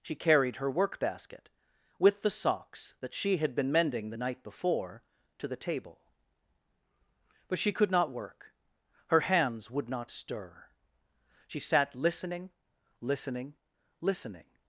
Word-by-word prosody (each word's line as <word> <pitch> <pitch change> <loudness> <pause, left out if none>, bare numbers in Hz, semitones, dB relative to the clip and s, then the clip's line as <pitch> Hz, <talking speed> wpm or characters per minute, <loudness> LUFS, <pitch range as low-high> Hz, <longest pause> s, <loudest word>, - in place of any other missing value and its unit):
She 155 - -7
carried 140 -5 +4
her 135 0 -2
work 190 +9 0
basket, - - -5 0.5
with 200 +1 +6
the 210 - +2
socks - - -1
that - - -8
she 200 -2 +3
had 150 -6 -2
been 135 -1 0
mending 140 -9 +1
the 115 - -9
night 125 +2 -5
before, 180 -1 -3 0.3
to - - -6
the - - -7
table. - - -5 1.5
But 185 - -1
she 210 - +4
could 205 -1 +2
not 175 -5 +3
work; 125 - -12 0.5
her 160 -1 +6
hands 135 - +1
would 130 -1 -4
not 120 -2 -5
stir. - - -3 0.8
She - - -7
sat 140 -2 +4
listening, 175 +5 -1 0.5
listening, 135 +1 -2 0.5
listening. 125 - -1
145 Hz, 140 wpm, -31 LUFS, 125-180 Hz, 1.5 s, with